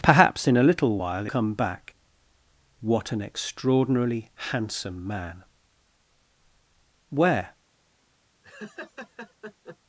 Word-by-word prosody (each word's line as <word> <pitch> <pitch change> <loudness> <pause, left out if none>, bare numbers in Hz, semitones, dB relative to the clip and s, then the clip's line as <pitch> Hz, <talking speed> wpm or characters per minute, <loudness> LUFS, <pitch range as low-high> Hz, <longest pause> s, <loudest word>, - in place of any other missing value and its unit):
Perhaps - - +7
in 125 -3 +6
a 120 - +5
little 140 - +4
while 95 +1 -4
come 110 0 -2
back.... - - -5 0.9
What 115 0 -1
an 110 - -3
extraordinarily 120 +1 -1
handsome 100 -6 -6
man!" 90 -3 -9 1.7
"Where?" - - +1
110 Hz, 80 wpm, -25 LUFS, 100-125 Hz, 1.7 s, Perhaps